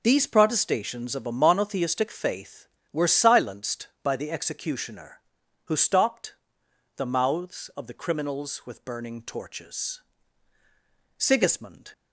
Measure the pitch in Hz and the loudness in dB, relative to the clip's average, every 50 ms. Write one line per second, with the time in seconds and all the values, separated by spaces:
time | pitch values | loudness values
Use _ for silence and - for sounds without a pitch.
0 | - 220 262 285 269 - - 214 214 214 240 - - - 147 113 98 - - 120 | 4 4 4 4 2 4 6 6 6 6 4 -2 0 0 -2 -2 -2 -6 -8 -8
1 | 120 123 117 135 113 120 117 127 147 160 175 190 208 202 - 190 170 160 - - | -8 -6 -6 -6 -6 -4 0 4 4 4 4 4 0 -2 -2 -2 -2 -2 0 -2
2 | 220 214 - - - 127 95 95 92 - - - - _ _ _ _ _ - 151 | -4 -4 -4 -4 -4 -4 -4 -4 -12 -16 -20 -20 -20 _ _ _ _ _ 0 0
3 | 175 165 - - - 226 240 233 - 104 98 - - - - - - - _ _ | 2 2 2 6 6 8 6 6 4 2 -6 -8 -8 -8 -8 -8 -10 -20 _ _
4 | _ 139 135 127 151 151 165 - - - 151 - - 165 139 113 - - 110 90 | _ -2 -2 -2 -4 -6 -6 -6 -6 -8 -8 -6 -4 -4 -4 -4 -6 -10 -12 -14
5 | 80 - - _ _ _ _ _ _ _ _ _ _ - 160 147 - - - 185 | -16 -18 -20 _ _ _ _ _ _ _ _ _ _ -2 0 0 2 4 4 4
6 | 202 233 - - - - - _ _ _ _ _ _ _ _ _ _ _ _ - | 4 4 0 -8 -18 -18 -18 _ _ _ _ _ _ _ _ _ _ _ _ -6
7 | 135 123 127 127 127 131 151 175 180 175 - - - - - - 127 110 117 - | -4 -2 2 2 2 2 2 -2 -4 -10 -14 -16 -16 -12 -12 -12 -10 -10 -12 -8
8 | - - 165 151 147 143 139 139 147 139 - - - 127 117 - _ - 120 117 | -4 -2 -2 -2 -2 -4 -4 -6 -6 -8 -10 -10 -10 -12 -14 -10 _ -8 -8 -6
9 | 120 117 117 117 113 - - 120 95 - - - 85 85 - - - - - - | -8 -8 -10 -10 -12 -8 -8 -8 -8 -8 -12 -14 -14 -12 -10 -8 -8 -8 -10 -12
10 | _ _ _ _ _ _ _ _ _ _ _ _ _ _ _ _ _ _ _ _ | _ _ _ _ _ _ _ _ _ _ _ _ _ _ _ _ _ _ _ _
11 | _ _ _ _ - - 269 233 214 160 - - 113 98 87 90 - - - _ | _ _ _ _ 2 2 4 4 4 0 0 -4 -10 -18 -18 -20 -20 -20 -20 _
12 | _ _ | _ _